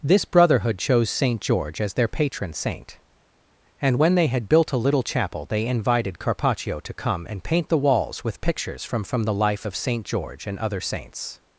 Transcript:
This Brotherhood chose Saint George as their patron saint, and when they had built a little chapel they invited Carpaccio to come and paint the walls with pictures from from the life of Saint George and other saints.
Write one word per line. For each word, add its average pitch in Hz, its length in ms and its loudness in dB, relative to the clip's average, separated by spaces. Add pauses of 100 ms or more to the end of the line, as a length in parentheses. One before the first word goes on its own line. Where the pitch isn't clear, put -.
This 170 220 4
Brotherhood 120 540 4
chose 120 320 2
Saint 120 300 0
George 80 380 -2
as 104 140 -2
their 120 140 2
patron 104 460 -4
saint, - 440 -8 (840)
and 131 160 2
when 160 160 4
they 175 140 4
had 120 200 -2
built 160 240 4
a 120 120 0
little 139 180 2
chapel 90 460 -4
they 110 180 -2
invited 117 540 0
Carpaccio 110 600 -2
to - 140 -10
come 87 340 -2
and 101 160 -8
paint 165 260 0
the 160 80 2
walls 131 460 2
with 113 160 -4
pictures - 460 -2
from 110 180 -2
from 117 200 -2
the 107 100 0
life 104 320 0
of 101 140 -6
Saint 120 280 -4
George 73 400 -6
and 98 140 -6
other 101 220 -2
saints. - 580 -10 (200)